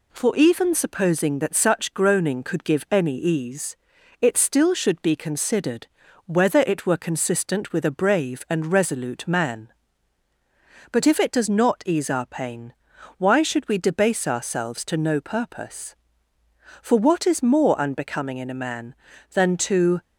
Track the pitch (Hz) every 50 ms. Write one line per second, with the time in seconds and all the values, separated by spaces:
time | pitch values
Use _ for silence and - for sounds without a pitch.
0 | _ _ _ - 247 247 - - 302 339 349 - 370 359 320 - - - - -
1 | 202 180 165 147 - 151 143 139 156 - - - - 220 220 - - - _ -
2 | 190 196 202 196 170 151 131 127 127 - - 165 _ - 156 143 - _ 208 202
3 | 175 156 131 127 - 180 170 143 123 120 127 151 - - - _ _ _ _ _
4 | _ _ _ _ - 247 - - - - - 277 311 359 370 - - 214 170 _
5 | - 165 156 - - 165 151 143 - - 233 202 - 131 117 117 - _ _ _
6 | _ - _ _ _ - 160 180 185 196 - - - - 196 190 - 190 170 -
7 | - 175 165 151 - - 175 - - - 185 202 196 - - 165 156 156 135 -
8 | 185 196 208 175 139 127 127 - - _ 165 160 156 160 185 196 185 - 151 127
9 | 123 123 120 - - - 170 180 170 131 117 110 110 113 _ _ _ _ _ _
10 | _ _ _ _ _ _ _ _ _ _ _ _ _ _ - - - - - 240
11 | - 294 311 - 392 - - 254 214 214 208 202 233 247 - _ - 190 170 156
12 | 139 - 143 127 123 _ - - 131 123 117 117 117 120 _ _ _ _ _ -
13 | - - - _ 180 190 226 294 320 - - 311 - - 214 190 - 196 170 -
14 | 208 233 220 - - 151 123 117 - - - 123 117 117 120 - - - 170 156
15 | 156 156 151 147 _ - - 226 240 - - - 113 - - - - - _ _
16 | _ _ _ _ _ _ _ _ _ _ _ _ _ - - - _ - 247 220
17 | 208 294 339 - - 370 320 - - 240 262 311 302 208 147 - 143 143 135 151
18 | 139 - - 156 139 135 131 127 127 127 131 131 127 123 120 117 117 120 - _
19 | _ - - - _ _ - 190 185 185 180 175 - - 208 185 175 175 175 175
20 | _ _ _